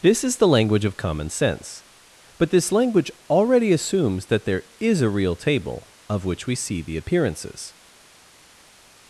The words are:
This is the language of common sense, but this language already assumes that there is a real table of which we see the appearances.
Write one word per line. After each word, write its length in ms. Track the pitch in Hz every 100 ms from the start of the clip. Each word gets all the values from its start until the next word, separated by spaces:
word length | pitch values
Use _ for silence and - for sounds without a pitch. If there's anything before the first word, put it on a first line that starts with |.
This 220 | 175 226
is 140 | 262 -
the 100 | 196
language 360 | 127 110 107
of 140 | 101 -
common 320 | 92 76 78
sense, 540 | - 135 67 - - - - - - - -
but 100 | 165
this 220 | 180 -
language 400 | 202 247 208 143 - -
already 420 | 165 220 254 226
assumes 540 | 160 - 190 131 95
that 200 | - 110
there 180 | - 92 - -
is 200 | 226 190
a 120 | 113
real 240 | 101 92
table 540 | 85 - 139 78 60 - _ -
of 160 | 104
which 220 | 92 85 -
we 80 |
see 260 | 123 - 92
the 160 | 78 80
appearances. 800 | - 175 127 78 - - - - - - - - - _ - - - _ _ _